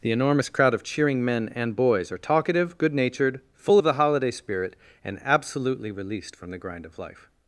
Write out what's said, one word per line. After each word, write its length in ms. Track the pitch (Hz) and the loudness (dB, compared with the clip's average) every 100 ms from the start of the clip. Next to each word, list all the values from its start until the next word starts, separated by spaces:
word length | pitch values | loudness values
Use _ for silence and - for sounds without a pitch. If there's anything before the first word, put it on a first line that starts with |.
The 100 | 113 | 0
enormous 380 | 117 135 143 - | 2 2 2 0
crowd 240 | - 135 | 4 4
of 100 | 113 | 2
cheering 400 | - - 147 131 | -6 -2 0 0
men 280 | 123 120 110 | -2 -2 -4
and 220 | 120 117 | -4 -4
boys 360 | 107 127 104 87 | 2 2 2 0
are 60 | 90 | -8
talkative, 600 | - 156 156 175 175 175 | 0 2 2 0 -2 0
good 160 | 160 | 0
natured, 480 | 143 127 - 135 131 _ | 2 -2 0 -2 -2 _
full 240 | _ - | _ 4
of 80 | 202 | 6
the 120 | 156 | 6
holiday 360 | 135 151 143 127 | 4 2 2 0
spirit, 460 | - - 95 92 - - _ | -4 -6 -4 -4 -8 -20 _
and 160 | 98 98 | -10 -8
absolutely 680 | 135 147 - 143 127 127 107 | 0 0 0 -4 -4 -4 -6
released 460 | 98 98 104 - - | -8 -8 -8 -10 -16
from 140 | 90 | -12
the 80 | 90 | -10
grind 260 | 92 85 | -10 -12
of 140 | 82 - | -14 -14
life. 300 | 85 87 - _ | -14 -14 -20 _